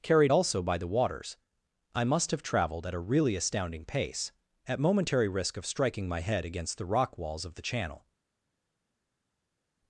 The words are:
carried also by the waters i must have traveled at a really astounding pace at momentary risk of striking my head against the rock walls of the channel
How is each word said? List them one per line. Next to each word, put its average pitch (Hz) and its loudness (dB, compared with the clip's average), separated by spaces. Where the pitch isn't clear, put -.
carried 151 6
also 143 4
by 87 0
the 87 -4
waters 98 -2
i 120 0
must 143 0
have 151 -2
traveled 85 0
at 87 -4
a 87 -4
really 120 2
astounding 85 -4
pace - -4
at 127 -4
momentary 156 2
risk 92 -2
of 95 -8
striking 113 -2
my 85 -2
head 87 -2
against 85 -6
the 87 -6
rock 120 0
walls 82 -6
of 82 -12
the - -14
channel 87 -6